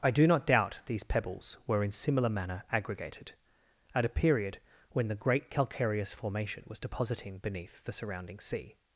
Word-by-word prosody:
I 135 - +7
do 145 +4 +8
not 165 -2 +5
doubt 120 -8 +5
these - - -2
pebbles - - -3
were 105 -1 +3
in 100 - -1
similar 125 +3 +3
manner 95 -3 -4
aggregated, - - -3 0.6
at 125 -2 +3
a - - +2
period 120 -8 +2 0.3
when 120 -3 +1
the 110 - -1
great 125 +6 +1
calcareous 115 -7 0
formation 105 -1 -4
was 110 - -8
depositing 120 -6 -4
beneath 95 -3 -8
the - - -6
surrounding 90 -3 -6
sea. - - -3
110 Hz, 170 wpm, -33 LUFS, 100-130 Hz, 0.6 s, do